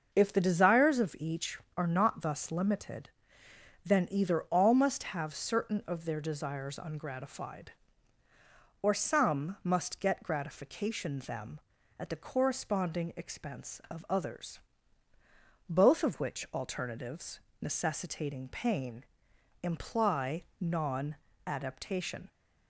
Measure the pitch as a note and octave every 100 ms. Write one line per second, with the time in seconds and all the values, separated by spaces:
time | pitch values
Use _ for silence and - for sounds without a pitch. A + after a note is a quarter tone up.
0 | _ - G3+ G3 F3+ E3+ F#3+ A#3 D4+ C4
1 | G3+ - D#3+ E3 - - - - F3 E3+
2 | G#3+ - D#3+ C#3 - E3 G3 G3+ - A2+
3 | - _ _ - - - - - E3 G3
4 | F3 G3 F#3 E3 - F3+ G3+ B3+ C#4 -
5 | - F#3 D#3 - - A3+ - G#3+ - E3+
6 | E3 D3+ D#3 D3 C#3+ C#3+ C3+ C#3 D#3 D3+
7 | D3+ C3 C#3 - C3+ - - - _ _
8 | _ _ _ _ - - - _ G#3 G3+
9 | - D4+ G#3+ C#3 D3+ G3 F3 F3+ - -
10 | G3 - - D3+ C#3 - C#3+ - G#3 G#3+
11 | D#3+ C#3 - A2+ G#2+ D3+ _ _ _ -
12 | - D#3+ - B3+ C4 B3+ - G3 F3 E3
13 | E3+ - - - C#3+ C3 - - - E3
14 | - F#3+ C#3+ - - - _ _ _ _
15 | _ _ _ - - _ - E3+ G#3+ D#4
16 | C#4 - B2+ - - C#3+ C3 - B2 A#2
17 | A#2+ A2 - - _ _ D3+ - E3 D3
18 | D#3+ - D3 C3 C3 - A#3+ E3+ B2+ A2+
19 | - _ _ _ _ _ F3+ E3 - A3+
20 | A3 D3+ C3 E3 - _ E3+ E3+ D3+ C3
21 | C#3+ D3+ _ _ - C#3 D3+ - - F#3
22 | F3 - - _ _ _